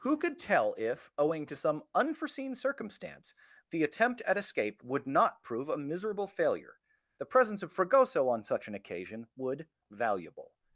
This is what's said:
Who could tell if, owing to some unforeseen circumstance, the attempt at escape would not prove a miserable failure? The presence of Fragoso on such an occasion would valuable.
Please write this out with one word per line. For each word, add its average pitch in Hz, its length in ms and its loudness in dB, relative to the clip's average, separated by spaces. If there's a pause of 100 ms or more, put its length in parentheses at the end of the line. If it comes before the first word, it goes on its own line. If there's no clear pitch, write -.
Who 294 160 2
could 339 220 -2
tell 127 400 4
if, 113 400 -2
owing 151 260 2
to 139 100 -10
some 151 280 0 (100)
unforeseen 269 600 -2
circumstance, - 800 -6 (340)
the 160 140 0
attempt 240 380 2
at 190 140 2
escape 107 480 -2
would 123 220 -2
not 156 380 2
prove 127 260 -6
a 160 80 0
miserable 190 480 -4
failure? 139 520 -2 (420)
The - 80 -6
presence 220 340 2
of 170 100 -8
Fragoso 185 560 4
on 117 160 2
such - 240 -2
an 107 60 -8
occasion 98 540 -10 (100)
would 135 320 -6 (220)
valuable. 101 640 -4 (200)